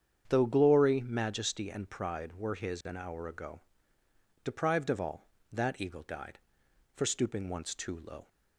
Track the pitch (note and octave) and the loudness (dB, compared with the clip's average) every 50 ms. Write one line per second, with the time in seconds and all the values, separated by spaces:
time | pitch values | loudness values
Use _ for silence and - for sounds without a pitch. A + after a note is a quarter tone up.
0 | _ _ _ _ _ - C3+ C3 B2+ A#2 B2 C#3 D3 D3 D3 D3 C#3+ C3+ C3+ C3+ | _ _ _ _ _ 4 4 4 4 6 6 8 8 10 10 8 8 6 4 2
1 | B2 A#2+ A#2 A#2 A2+ A2 G#2 A2+ G#2 - - - G#2 F#2+ F2 G#2 G2 - - - | 0 -2 -2 0 0 0 -2 -2 -4 -4 -4 -4 -8 -8 -6 -8 -8 -10 -8 -6
2 | G2+ F2 E2 D#2+ D#2+ E2 E2+ F#2 G#2+ G#2+ G#2+ F#2 - F#2+ F2+ E2+ - F#2 F2+ F#2 | -4 -4 -4 -6 -8 -10 -10 -6 -4 -4 -4 -4 -4 -6 -6 -6 -8 -10 -10 -8
3 | F2+ F2+ E2 E2 E2+ E2 E2 - D#2+ D2 D#2 D#2 _ _ _ _ _ _ _ _ | -8 -8 -8 -8 -8 -8 -8 -10 -10 -10 -12 -14 _ _ _ _ _ _ _ _
4 | _ _ _ _ _ _ _ _ _ C3 - - - D#3+ E3 E3 C#3 C#3+ B2+ G2+ | _ _ _ _ _ _ _ _ _ -8 -4 0 2 2 2 2 2 0 -2 0
5 | F2+ D#2 - - _ _ _ _ _ _ - G#2 A#2 B2+ C3 - G2 F2+ D#2+ D#2 | -2 -4 -6 -8 _ _ _ _ _ _ -4 -2 -2 -2 -2 -4 -8 -8 -8 -12
6 | D2 - E2 D2 C2 - - - _ _ _ _ _ _ _ _ _ _ _ - | -10 -10 -10 -10 -10 -14 -16 -20 _ _ _ _ _ _ _ _ _ _ _ -2
7 | C#3 - - - C3 G#2+ - G#2 G2 F#2 F2+ F2 D#2+ - - - - - F2+ E2 | -2 -2 2 0 0 0 0 -4 -4 -4 -4 -6 -6 -8 -10 -8 -8 -8 -8 -8
8 | D#2+ D#2 D2+ D2 - _ _ _ _ _ _ | -10 -14 -14 -14 -16 _ _ _ _ _ _